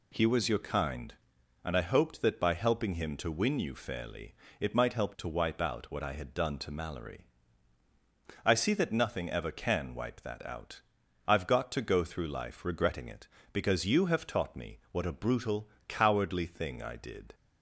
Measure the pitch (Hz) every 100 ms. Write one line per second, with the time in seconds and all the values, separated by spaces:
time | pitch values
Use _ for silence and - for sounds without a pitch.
0 | _ - 110 123 110 104 - 107 78 62
1 | 58 - _ _ _ _ - 90 85 135
2 | 160 - 113 - 87 82 117 117 107 85
3 | 80 71 85 78 117 143 78 62 - 62
4 | 58 53 55 _ - - 104 113 123 120
5 | 101 - 90 80 82 - 80 58 - 71
6 | 71 71 67 85 80 71 - 76 80 65
7 | 55 - - _ _ _ _ _ _ _
8 | _ _ - - - 117 - 202 175 113
9 | 113 95 87 87 80 - - 92 65 60
10 | 58 - 64 58 - 58 - - _ _
11 | _ _ - 104 90 127 - - 110 92
12 | 80 - 80 67 60 - 87 85 85 -
13 | 60 53 - - - 101 98 92 92 143
14 | 185 165 - 98 76 67 55 53 _ 87
15 | 87 69 107 123 113 104 104 _ - -
16 | 107 104 95 90 82 - 78 62 57 60
17 | 62 52 50 - _ _